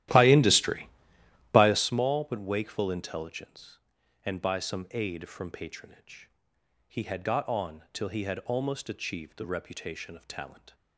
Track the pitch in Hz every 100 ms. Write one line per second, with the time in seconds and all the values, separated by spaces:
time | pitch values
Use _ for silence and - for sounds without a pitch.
0 | - 127 123 147 113 - - - - -
1 | _ _ - _ _ 113 107 101 - 120
2 | 127 147 147 110 95 101 110 - 98 90
3 | - 82 82 - - - - - _ _
4 | _ _ - 95 95 92 - 95 90 120
5 | 104 85 85 - 90 - 80 - - -
6 | - - - _ _ _ _ _ _ -
7 | 107 92 95 123 - 113 87 78 - -
8 | 101 107 98 92 - 123 139 139 - 107
9 | - 90 78 - 85 87 - - - 82
10 | - 85 - - 69 - - _ _